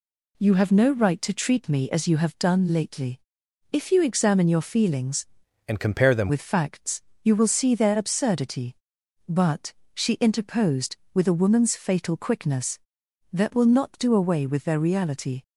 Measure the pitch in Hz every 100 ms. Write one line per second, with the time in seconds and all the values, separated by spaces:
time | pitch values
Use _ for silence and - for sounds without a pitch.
0 | _ _ _ _ 202 185 196 202 254 254
1 | 208 165 - 196 - 254 - 139 131 165
2 | 170 151 165 _ 185 185 180 165 151 -
3 | 131 127 _ _ _ _ _ 294 - 370
4 | 302 - 214 196 170 165 - 233 208 139
5 | 131 143 - - _ _ - 107 110 98
6 | 131 113 95 143 - 190 143 - - -
7 | _ - 220 208 220 - 254 240 214 214
8 | 208 - 254 175 135 - 123 - _ _
9 | _ _ - 170 180 147 - _ - -
10 | - 220 233 214 208 233 196 131 127 -
11 | _ 185 185 170 190 233 233 - - 185
12 | - 165 - 233 151 131 - - _ _
13 | _ _ _ 175 208 247 233 247 269 -
14 | 247 220 180 160 135 143 165 156 165 190
15 | 175 135 143 127 _